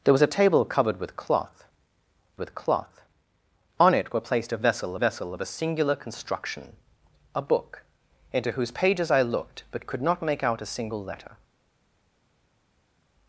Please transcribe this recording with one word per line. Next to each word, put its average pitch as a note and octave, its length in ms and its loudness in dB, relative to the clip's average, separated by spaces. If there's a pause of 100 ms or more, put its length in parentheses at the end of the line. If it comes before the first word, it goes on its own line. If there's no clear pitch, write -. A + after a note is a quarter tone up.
'There C#3 100 6
was C3+ 80 6
a D3 60 8
table E3+ 380 4
covered A2 340 0
with F#2 160 -8
cloth - 480 -2 (760)
with - 160 -8
cloth; - 460 -2 (760)
on F3+ 160 6
it G#2 200 0
were A2+ 80 0
placed A#2+ 320 -2
a G#2+ 40 -4
vessel G#2+ 380 0
vessel G#2+ 380 -2
of F2+ 80 -8
a F#2+ 40 -2
singular D#3 500 -2
construction, - 840 -10 (560)
a C#3 80 -4
book, - 420 -2 (480)
into B2 200 -2
whose B2 180 -4
pages F#3 400 0
I C3+ 140 4
looked, A2 480 -4
but - 160 -8
could B2+ 140 -6
not E3+ 200 0
make D3+ 220 -2
out A#2 180 0
a G#2 60 -10
single A2 360 -6
letter. F#2+ 340 -12 (1900)